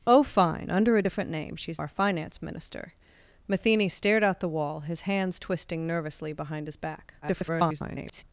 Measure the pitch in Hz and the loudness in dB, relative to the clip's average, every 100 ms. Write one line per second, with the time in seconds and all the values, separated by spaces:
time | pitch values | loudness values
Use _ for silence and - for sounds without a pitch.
0 | - 254 277 - 175 - - 185 220 220 | 8 8 8 4 4 2 0 2 4 4
1 | 190 - 165 160 - 165 - 160 151 - | 2 -2 -4 -6 -6 -10 -8 -6 -6 0
2 | 202 175 160 - - - - - - _ | 0 0 -6 -10 -10 -10 -12 -12 -14 _
3 | _ _ - _ - 190 226 220 196 - | _ _ -20 _ -4 0 4 4 2 2
4 | 202 220 208 180 175 156 147 156 147 170 | 2 4 4 2 -2 -2 -2 -4 -6 -6
5 | - 196 190 - - 180 - 165 165 170 | -2 0 0 -4 -4 -4 -4 -4 -2 -2
6 | 151 - 156 151 143 151 151 - 160 156 | -4 -8 -8 -8 -6 -6 -8 -8 -10 -10
7 | - - - 175 165 165 170 151 - - | -16 -8 -4 -2 0 2 2 0 -8 -8
8 | - - - | -10 -14 -16